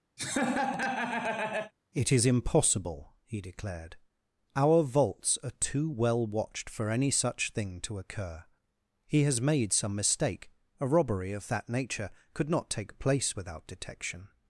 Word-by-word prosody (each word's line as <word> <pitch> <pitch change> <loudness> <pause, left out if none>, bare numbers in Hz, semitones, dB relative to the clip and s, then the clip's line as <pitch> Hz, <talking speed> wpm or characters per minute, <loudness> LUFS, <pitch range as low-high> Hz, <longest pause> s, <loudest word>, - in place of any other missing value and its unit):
"It 135 -4 +1
is 125 -3 +6
impossible," 110 - +3
he 110 -3 -8
declared. 90 -3 -11 0.6
"Our 155 +4 +6
vaults 130 -6 +2
are - - -7
too 150 +3 -1
well 120 -4 +1
watched 110 0 -5
for 110 -1 -4
any 130 +5 +2
such 125 -1 +2
thing 95 -6 -6
to 105 +1 -7
occur. 90 -4 -10 0.6
He 150 -1 +3
has 145 -5 +3
made 130 -7 +1
some 100 -1 +3
mistake; 105 - +1 0.3
a 140 - -1
robbery 110 - +2
of 100 -2 -8
that 105 - -4
nature 125 -1 -3 0.2
could - - -3
not - - 0
take - - -6
place 135 -5 +1
without 90 -6 -11
detection." 90 +4 -9
115 Hz, 135 wpm, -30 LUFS, 95-135 Hz, 0.6 s, is